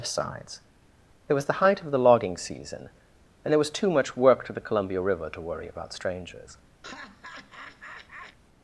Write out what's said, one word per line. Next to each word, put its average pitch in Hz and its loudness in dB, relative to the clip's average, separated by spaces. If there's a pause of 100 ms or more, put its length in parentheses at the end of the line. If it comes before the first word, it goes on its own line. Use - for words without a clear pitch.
Besides, - -8 (680)
it 151 4
was 139 -2
the - 0
height 190 4
of 151 -6
the 139 2
logging 113 6
season - -12 (560)
and 143 0
there 151 4
was 151 2
too 196 0
much 143 0
work 127 6
to 110 -10
the - -10
Columbia 98 0
River 90 0
to 87 -12
worry 82 -8
about 82 -12
strangers. - -10 (2000)